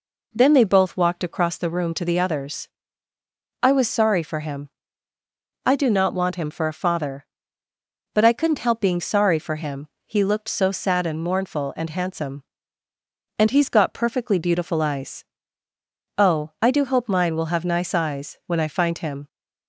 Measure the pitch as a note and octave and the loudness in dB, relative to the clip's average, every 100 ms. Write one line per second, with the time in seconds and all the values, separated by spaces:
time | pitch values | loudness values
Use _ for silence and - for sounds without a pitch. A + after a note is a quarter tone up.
0 | _ _ _ G#3+ C4+ D4 G#3 G3 F#3 - | _ _ _ 2 6 6 6 4 2 2
1 | E3+ - F3+ - E3+ - E3+ E3+ E3+ E3 | 0 0 -6 -2 -2 -2 -4 -2 -2 -2
2 | E3+ F3 F3+ D3+ C#3 - - _ _ _ | -2 0 0 -2 -6 -12 -14 _ _ _
3 | _ _ _ _ _ _ B3+ C#4 A#3+ - | _ _ _ _ _ _ 2 2 0 0
4 | A3 F#3+ D#3 D#3 D3+ C#3+ C#3+ _ _ _ | 2 0 -2 -6 -6 -8 -10 _ _ _
5 | _ _ _ _ _ _ B3 C#4 C4+ G3 | _ _ _ _ _ _ -2 2 2 2
6 | F#3+ F3+ F3+ F3+ D3+ - D#3 D#3 F3 E3+ | 2 0 -2 -2 -6 -2 -4 0 -2 0
7 | D3 C3+ _ _ _ _ _ _ _ _ | -4 -8 _ _ _ _ _ _ _ _
8 | _ - A3+ A#3 D#4+ D#4 A#3+ A3+ F#3+ F3 | _ 2 2 2 -2 0 0 0 0 -2
9 | - G3+ G#3 D#3+ - D#3 D3 C#3 D3+ _ | 0 2 2 0 -2 -6 -6 -8 -12 _
10 | _ G#3 G3 G#3+ - - F#3+ G3 G3+ F3+ | _ 0 2 0 -4 -2 -2 0 -2 -2
11 | F3 D#3 E3 F#3 F#3+ D#3 C#3 - D#3+ D#3+ | -2 -4 -2 -2 -2 -4 -4 -4 -6 -4
12 | F#3 - C#3 C#3 _ _ _ _ _ _ | -6 -6 -8 -8 _ _ _ _ _ _
13 | _ _ _ - A3 C4+ C#4+ A3 F#3 - | _ _ _ 0 2 2 2 2 2 -2
14 | A#3+ B3+ A#3 F#3 F3 E3+ E3+ D#3+ D3+ C#3 | -2 -2 0 0 2 -2 0 -2 -2 -4
15 | C3 - _ _ _ _ _ _ _ _ | -8 -14 _ _ _ _ _ _ _ _
16 | _ - G3 D#3+ D3+ _ A#3+ C4+ B3+ B3+ | _ 2 2 2 -4 _ 0 2 0 0
17 | A#3+ F#3 F3 D#3+ D#3+ E3+ F3 F3 F3+ F3 | 0 0 0 0 -2 -2 0 -2 -2 -2
18 | D#3+ C#3 C3+ - - E3+ D#3 - E3+ E3 | -2 -4 -10 -16 -4 -2 -2 0 -2 -2
19 | D#3 C#3+ C#3+ _ _ _ | -6 -8 -12 _ _ _